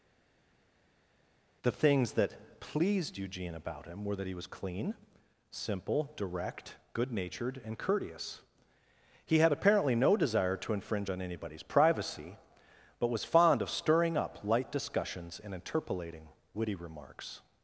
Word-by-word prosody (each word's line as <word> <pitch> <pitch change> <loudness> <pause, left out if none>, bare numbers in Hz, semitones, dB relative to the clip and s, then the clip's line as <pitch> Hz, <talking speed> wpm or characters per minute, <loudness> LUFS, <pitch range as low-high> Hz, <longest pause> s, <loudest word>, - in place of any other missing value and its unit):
The - - +4
things 140 -5 +4
that - - -2
pleased 175 - 0
Eugene 95 -2 -6
about 80 -1 -9
him 85 +5 -10
were 100 0 -2
that 95 0 -5
he 95 - -5
was 90 +1 -8
clean, 95 -1 -5 0.6
simple, 140 - -2
direct, 90 -6 -6 0.2
good 120 +3 -1
natured 120 +6 -4
and 110 0 -7
courteous. 200 +2 -2 0.8
He 160 -1 +4
had 165 0 +7
apparently 195 - +5
no 135 - +6
desire 100 - +2
to 110 - -3
infringe 100 -1 -2
on 95 0 -2
anybody's 85 -3 -8
privacy, 160 +3 +2 0.6
but 120 - +1
was 115 -3 -1
fond 165 0 +6
of - - -2
stirring 165 +1 +3
up - - -2
light 115 +4 +1
discussions 85 -1 -4
and 100 -2 -8
interpolating 85 - -5 0.2
witty 110 -1 -2
remarks. 80 -6 -11
105 Hz, 135 wpm, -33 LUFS, 90-145 Hz, 0.8 s, had